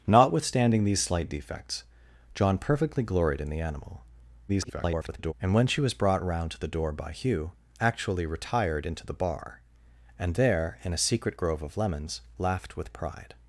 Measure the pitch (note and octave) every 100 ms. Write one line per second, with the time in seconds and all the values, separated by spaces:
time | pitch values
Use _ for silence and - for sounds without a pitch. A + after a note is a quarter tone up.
0 | - A2+ C3+ E3 - C3 A#2+ A2+ G2+ G2
1 | - F2 D#2 D2 - - - - - -
2 | - - - - G2 F#2+ - C3+ D#3 -
3 | A2 F#2 E2 C#2 D2 D#2 D#2+ C#2+ - -
4 | - - - - - G2 - - F2 E2
5 | - - E2 - F#2 G#2 B2+ - C3+ -
6 | G2+ F#2+ F2+ E2+ D#2+ - D#2+ E2 D#2+ D2
7 | D#2 - C3 F2+ D#2+ - _ - A#2 -
8 | - F2+ D#2+ D#2+ - - F#2 D2+ D2+ D#2
9 | - D#2+ F#2 D#2 - - _ - - -
10 | - - F2+ E2+ B2+ E2+ E2 - F#2 E2+
11 | - A#2 A2 - E2+ D#2 D2+ G2 G#2+ D2+
12 | D2+ - - - F#2 F#2 - - E2 -
13 | D#2+ D2 - -